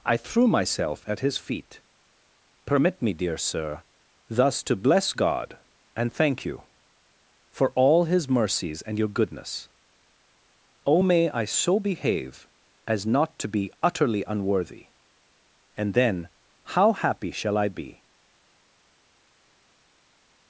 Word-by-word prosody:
I 115 - +3
threw 235 - +2
myself - - 0
at 105 +1 -4
his 140 0 0
feet: - - -9 0.8
Permit 145 +4 +2
me, 110 -5 +1
dear 85 0 -3
sir, 75 -2 -3 0.5
thus 130 +4 +2
to - - 0
bless 95 - +3
God, - - -2 0.4
and 120 +1 -1
thank 150 -5 +1
you, - - -7 0.9
for - - 0
all 150 +7 +5
his 170 -4 0
mercies 100 -10 0
and 110 -1 -7
your 110 -1 +1
goodness. 105 - -4 1.2
O 155 +6 +5
may 175 -3 +4
I 115 -6 -2
so 175 - +2
behave, 180 - -3 0.4
as 110 -3 -1
not 150 +8 +1
to - - -3
be 100 -2 -3
utterly 150 - +1
unworthy; 100 -3 -3 0.9
and 105 -1 -2
then 100 -9 +2 0.3
how - - +4
happy - - -2
shall 105 -1 -2
I 105 0 +1
be! 95 - -13
115 Hz, 125 wpm, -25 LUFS, 100-155 Hz, 1.2 s, all